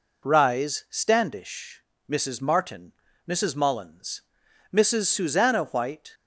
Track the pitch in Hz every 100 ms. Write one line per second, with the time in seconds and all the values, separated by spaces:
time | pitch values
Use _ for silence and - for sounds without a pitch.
0 | _ _ 135 156 135 123 147 - _ -
1 | - 226 196 104 90 - - - _ _
2 | - 143 139 113 135 175 175 92 90 _
3 | _ _ - 175 190 135 143 120 87 82
4 | - - _ _ _ _ _ 190 208 226
5 | 196 - 170 147 240 226 147 127 123 156
6 | - -